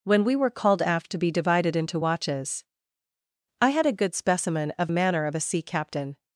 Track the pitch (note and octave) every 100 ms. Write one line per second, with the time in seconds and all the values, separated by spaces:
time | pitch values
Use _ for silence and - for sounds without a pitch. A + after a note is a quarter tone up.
0 | F#3+ G#3 G#3 C#4 C4 - G#3 G3 E3 E3
1 | - E3+ E3+ D#3+ E3 F3 E3+ E3 D#3+ D#3+
2 | D#3+ E3 - C#3 C3+ - _ _ _ _
3 | _ _ _ _ _ _ B3 D4 D#4+ G3+
4 | G3 - - F3+ - D#3+ D3+ - E3+ E3+
5 | F#3 E3+ D3+ D#3+ - E3+ - E3 D#3 D3
6 | C#3 C#3+ _